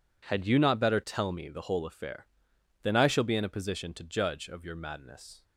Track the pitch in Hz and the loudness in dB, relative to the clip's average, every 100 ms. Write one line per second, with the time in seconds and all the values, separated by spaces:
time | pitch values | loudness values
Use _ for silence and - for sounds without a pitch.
0 | _ _ - 101 98 131 147 117 113 110 | _ _ -4 -2 4 4 4 4 4 2
1 | - - 98 90 73 76 - 90 80 - | 0 -2 -2 -2 -8 -10 -2 -2 -2 -8
2 | 71 - - _ _ _ _ _ 104 110 | -10 -10 -16 _ _ _ _ _ 2 6
3 | 143 143 117 110 101 104 98 92 85 85 | 6 4 2 0 0 -4 -4 -4 -6 -10
4 | 82 107 92 76 - 87 85 82 78 73 | -6 0 0 -2 -10 -12 -10 -8 -8 -10
5 | 65 - - - _ | -14 -18 -18 -20 _